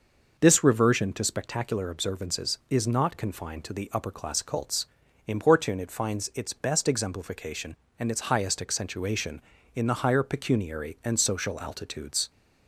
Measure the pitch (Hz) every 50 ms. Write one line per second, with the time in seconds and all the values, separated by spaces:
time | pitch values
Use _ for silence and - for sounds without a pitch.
0 | _ _ _ _ _ _ _ _ - 131 - - - 139 110 113 113 117 120 -
1 | 107 95 87 - 107 - - 104 - - - 117 120 - 120 101 95 87 85 -
2 | - 98 95 92 95 90 - - - - - - _ _ 135 123 104 117 117 127
3 | 147 170 - - - 104 90 - 85 80 80 80 - - 98 98 101 - - 110
4 | - 98 - - - 78 73 - - - - 76 - - - - - _ _ _
5 | _ _ _ _ _ - 107 107 - 151 160 160 - - 98 92 92 87 - -
6 | 113 110 104 104 - - _ - 110 - - _ - 123 147 - - 156 135 -
7 | 110 95 92 98 87 - - - - 80 78 - - 80 82 _ _ _ _ _
8 | 120 113 113 - - - 131 113 98 92 - - 92 - - - 101 90 - 95
9 | 90 98 110 - - 82 76 - _ - - _ _ _ _ 127 113 120 123 -
10 | - 127 123 139 131 - - 135 - - 135 110 95 80 78 78 73 76 80 _
11 | - 117 117 107 - - 98 87 - 104 87 78 80 78 - - 82 - - 78
12 | 73 71 - - - - _ _ _ _ _ _ _